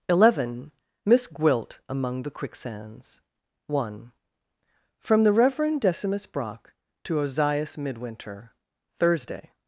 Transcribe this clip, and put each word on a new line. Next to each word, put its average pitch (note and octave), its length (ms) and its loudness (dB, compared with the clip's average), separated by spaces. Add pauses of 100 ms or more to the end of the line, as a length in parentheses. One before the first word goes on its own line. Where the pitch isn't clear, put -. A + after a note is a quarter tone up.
Eleven, D3+ 600 2 (340)
MISS B3 220 4
GWILT C#3+ 640 0
AMONG B2+ 340 -2
THE C#3+ 80 -6
QUICKSANDS. A2 880 -12 (460)
One, A#2 460 -4 (840)
From A3 260 2
the G#3 80 6
Reverend C4+ 500 2
Decimus G3 420 0
Brock A2+ 480 -8 (320)
to D#3+ 140 -2
Ozias D3 580 -2
Midwinter. A2+ 760 -10 (460)
"Thursday. E3 520 0 (160)